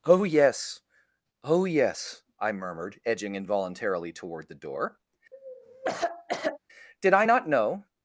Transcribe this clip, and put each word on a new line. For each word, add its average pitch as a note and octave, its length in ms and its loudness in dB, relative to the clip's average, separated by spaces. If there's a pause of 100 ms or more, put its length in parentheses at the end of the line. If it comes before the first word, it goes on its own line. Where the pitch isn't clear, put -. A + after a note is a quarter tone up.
"Oh F#3 200 6
yes, D3 560 2 (640)
oh E3+ 220 2
yes!" C#3 580 -2 (160)
I G#2+ 140 0
murmured, F#2 520 -8
edging G#2 300 -4
involuntarily F#2 760 -4
toward E2 360 -12
the - 80 -18
door. - 420 -6 (2000)
Did F#3+ 120 4
I G3+ 120 6
not A3+ 260 2
know? C#3+ 360 0 (200)